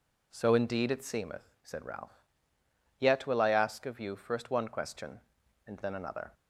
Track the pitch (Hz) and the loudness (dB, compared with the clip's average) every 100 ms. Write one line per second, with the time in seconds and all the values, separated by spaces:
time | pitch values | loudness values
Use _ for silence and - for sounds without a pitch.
0 | _ _ _ - 117 117 120 120 120 131 | _ _ _ 0 4 6 4 0 0 0
1 | - 117 92 - _ _ - 80 62 - | -2 -6 -6 -10 _ _ -12 -10 -8 -10
2 | - _ _ _ _ _ _ _ _ _ | -12 _ _ _ _ _ _ _ _ _
3 | 131 131 - 120 110 107 110 - 135 113 | 4 4 2 4 6 6 4 -2 -10 -6
4 | 104 98 - 120 - 123 113 - 73 - | -6 -6 -4 -4 0 -2 -2 -6 -6 -8
5 | 73 117 _ _ _ _ - 98 101 98 | -12 -12 _ _ _ _ -16 -8 -6 -6
6 | 87 - - _ | -8 -8 -12 _